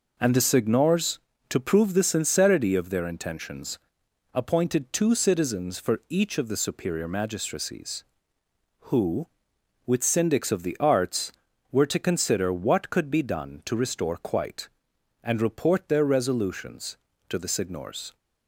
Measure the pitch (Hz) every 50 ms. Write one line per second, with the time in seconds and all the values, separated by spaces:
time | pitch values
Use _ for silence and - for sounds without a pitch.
0 | _ _ _ _ 120 123 123 127 - - - 131 107 110 113 127 143 160 170 170
1 | 165 - - - _ _ _ _ _ _ - 135 - - - 202 220 202 175 190
2 | 185 - - 160 156 - - - 190 196 190 160 120 95 95 92 87 92 95 90
3 | 85 87 85 82 - 87 80 78 - - 73 69 73 - - - _ _ _ _
4 | _ _ _ _ _ _ _ 127 123 - 170 165 175 160 - 156 131 _ - -
5 | 214 220 233 - - 202 185 165 160 127 110 90 90 90 90 - - - 113 -
6 | _ _ 160 190 208 - - - 131 110 104 - - - 85 - - 98 82 80
7 | 82 82 90 101 107 110 110 92 - - - 76 - - - 50 50 - - -
8 | _ _ _ _ _ _ _ _ _ _ _ _ _ _ _ _ _ - 147 123
9 | 101 85 85 120 165 _ _ _ _ _ _ _ _ _ _ _ _ - 123 123
10 | - - - 175 170 170 147 117 - - 113 90 87 90 - - 143 151 131 98
11 | 90 - - - - - _ _ _ _ _ _ _ _ - 131 147 143 - 175
12 | - 185 175 165 - - 120 92 95 92 92 90 90 120 165 190 - - - 185
13 | 160 139 139 160 143 110 95 80 69 69 71 78 _ - 117 110 127 - - -
14 | 90 80 85 - - - - 95 76 - - - - _ _ _ _ _ _ _
15 | _ _ _ _ _ 113 117 107 113 110 - - - 160 185 185 _ _ 151 151
16 | 151 139 135 131 120 131 131 120 101 92 85 - - 62 - - - - - _
17 | _ _ _ _ _ _ - 90 82 - - - 95 87 87 76 64 50 - -
18 | - - _ _ _ _ _ _ _